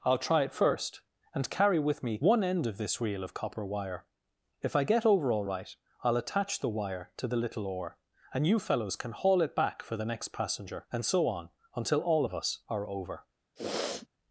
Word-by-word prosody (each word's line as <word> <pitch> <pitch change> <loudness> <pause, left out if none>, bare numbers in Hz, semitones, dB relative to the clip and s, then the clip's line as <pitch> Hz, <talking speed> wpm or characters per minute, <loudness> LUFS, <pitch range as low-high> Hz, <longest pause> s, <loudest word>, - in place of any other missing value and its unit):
I'll 130 0 +4
try 160 +4 +3
it 135 - -1
first, - - +1 0.3
and 135 -2 -1
carry 200 -3 +4
with 150 0 0
me 115 -4 -2
one 215 - +6
end 180 -2 +1
of 110 -4 -3
this 105 -2 -1
reel 105 -5 -2
of 95 - -9
copper 110 0 -5
wire. 95 -3 -5 0.5
If - - -3
I 145 - +5
get 225 - +3
over 190 - +6
all 105 -2 +1
right 95 -1 -5 0.3
I'll 120 -1 +4
attach 200 +12 0
the - - 0
wire 95 -4 -4
to 125 - -2
the 120 - -1
little 115 -3 -2
oar 95 -1 -5 0.4
and 140 +4 +1
you 215 +5 +5
fellows 110 - 0
can 120 - -6
haul 190 +3 +4
it 155 - 0
back - - +1
for 115 - -5
the 110 0 -3
next 115 -1 -3
passenger, - - -4
and 120 0 -2
so 185 - +4
on - - -4 0.3
until - - +2
all 160 -3 +3
of - - -2
us - - -1
are 100 -1 -2
over." 100 -3 -7
120 Hz, 210 wpm, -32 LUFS, 105-165 Hz, 0.5 s, one